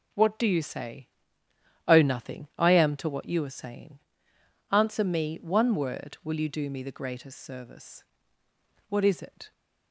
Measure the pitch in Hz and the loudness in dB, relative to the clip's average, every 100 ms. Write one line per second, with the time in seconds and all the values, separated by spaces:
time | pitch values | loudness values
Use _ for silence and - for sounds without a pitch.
0 | _ - 214 208 226 170 151 135 120 123 | _ 2 2 2 0 0 -2 -8 -10 -12
1 | - _ _ _ _ _ _ _ - 160 | -18 _ _ _ _ _ _ _ 6 6
2 | 143 123 - - - - 170 180 151 147 | 8 0 -6 -12 -12 0 4 6 4 0
3 | 160 139 - 170 139 - 123 123 123 139 | -4 -6 -4 -4 -4 -8 -12 -14 -16 -20
4 | _ _ _ _ _ _ _ 202 220 - | _ _ _ _ _ _ _ 2 2 0
5 | 196 170 156 160 165 196 247 185 135 123 | 0 0 -2 -6 0 2 2 0 -2 -4
6 | - - 156 156 156 151 143 135 131 - | -10 -12 -6 -4 -4 -4 -6 -6 -8 -8
7 | 135 127 135 - - 127 120 123 - - | -8 -8 -12 -16 -12 -12 -12 -16 -18 -20
8 | _ _ _ _ _ _ _ _ _ 202 | _ _ _ _ _ _ _ _ _ 2
9 | 202 185 - _ - _ _ _ _ | 2 2 -8 _ -20 _ _ _ _